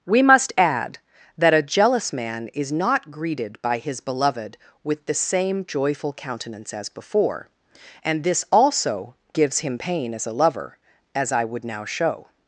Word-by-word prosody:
We 225 Hz, +8 st, +5 dB
must 265 Hz, -1 st, +7 dB
add, -, -, +2 dB, 0.4 s
that 165 Hz, 0 st, +6 dB
a 155 Hz, -, +7 dB
jealous 205 Hz, -, +3 dB
man 115 Hz, -3 st, -6 dB
is 145 Hz, 0 st, -4 dB
not 185 Hz, -, 0 dB
greeted 155 Hz, -8 st, -6 dB
by 120 Hz, 0 st, 0 dB
his 125 Hz, +1 st, -7 dB
beloved 130 Hz, -4 st, -2 dB, 0.3 s
with 150 Hz, 0 st, -4 dB
the -, -, -2 dB
same 190 Hz, +4 st, 0 dB
joyful 145 Hz, -1 st, -2 dB
countenance 115 Hz, -6 st, -9 dB
as 105 Hz, -1 st, -7 dB
before, -, -, -2 dB, 0.5 s
and 155 Hz, -1 st, -1 dB
this 175 Hz, -1 st, +1 dB
also 265 Hz, +8 st, +3 dB, 0.2 s
gives 150 Hz, -4 st, +2 dB
him 135 Hz, -6 st, -5 dB
pain 135 Hz, -5 st, -4 dB
as 110 Hz, -, -5 dB
a 115 Hz, -, -6 dB
lover, 155 Hz, +7 st, 0 dB, 0.4 s
as 135 Hz, -2 st, -1 dB
I 115 Hz, -, +2 dB
would 120 Hz, +1 st, -7 dB
now 110 Hz, -2 st, -7 dB
show. -, -, -3 dB
145 Hz, 165 wpm, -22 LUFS, 120-175 Hz, 0.5 s, must